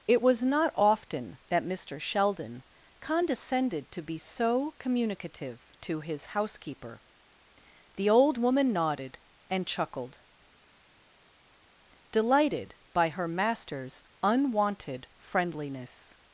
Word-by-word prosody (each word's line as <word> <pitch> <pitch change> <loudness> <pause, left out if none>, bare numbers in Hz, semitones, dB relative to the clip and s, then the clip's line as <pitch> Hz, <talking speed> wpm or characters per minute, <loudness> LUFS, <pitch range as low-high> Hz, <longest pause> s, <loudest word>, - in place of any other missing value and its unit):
It 240 +1 +5
was 250 -1 +5
not 295 +5 +3
often 205 - +2
that 175 -1 +2
Mister 175 -5 -6
Sheldon 165 - 0 0.4
condescended 260 - -1
to 175 - -8
be 160 +1 -7
so 245 - -1
communicative 190 - -4
to 160 -3 -4
his 150 -2 -7
housekeeper. 210 +1 -6 0.9
The 200 +2 +1
old 255 +5 +7
woman 250 +1 +3
nodded 150 -7 -2 0.3
and 185 -1 -1
chuckled, 135 -6 -4 1.9
delighted 265 +7 +3 0.2
by 170 -2 +4
her 170 +3 -4
master's 165 - -3 0.2
unwonted 205 - +1
friendliness. 150 -8 -4
195 Hz, 100 wpm, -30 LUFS, 155-245 Hz, 1.9 s, old